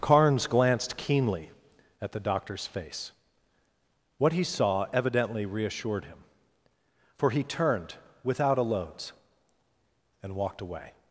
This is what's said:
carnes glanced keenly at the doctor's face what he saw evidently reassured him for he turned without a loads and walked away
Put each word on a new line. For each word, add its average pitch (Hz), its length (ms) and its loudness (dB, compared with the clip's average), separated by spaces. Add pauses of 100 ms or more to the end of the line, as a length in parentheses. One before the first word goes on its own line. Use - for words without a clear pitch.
carnes 147 460 6
glanced 123 500 2
keenly 107 560 0 (480)
at 101 120 -8
the 107 80 -8
doctor's 98 460 -4
face - 460 -10 (1040)
what 156 140 4
he 175 120 0
saw 98 500 0
evidently 117 520 0
reassured 104 600 -4
him - 120 -18 (1000)
for 135 140 4
he 135 120 0
turned 127 520 -2 (280)
without 131 360 2
a 123 40 2
loads 95 500 -4 (1080)
and 95 140 -10
walked 98 260 -4
away 85 320 -10 (180)